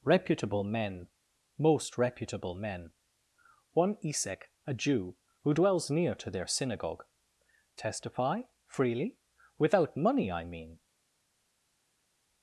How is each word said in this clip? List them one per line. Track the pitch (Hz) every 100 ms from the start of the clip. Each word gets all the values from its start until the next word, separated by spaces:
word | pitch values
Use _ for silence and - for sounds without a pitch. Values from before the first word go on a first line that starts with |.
"Reputable | 135 185 - 160 110 101
men | 98 113 104 92 90 _ _ _ _ -
most | 151 143 -
reputable | - 123 - 113 101 92
men. | 90 107 92 82 _ _ _ _ _ _ _ _
One | - 185 208
Esek, | 160 - 101 92 - _
a | -
Jew, | 120 143 131 90 - _ _
who | 147
dwells | 151 196 180 -
near | 147 165
to | 95 113
their | 92 85
synagogue, | - 135 101 82 82 - _ _ _ _ _ _ -
testify | 110 - 117 - 131 202 254 _
freely? | _ - 127 117 202 - _ _ _ _
without | 156 196 147
money, | 127 190 277 113
I | 85
mean?" | 85 85 80 80 _ _ _ _ _ _ _ _ _ _ _ _ _ _ _ _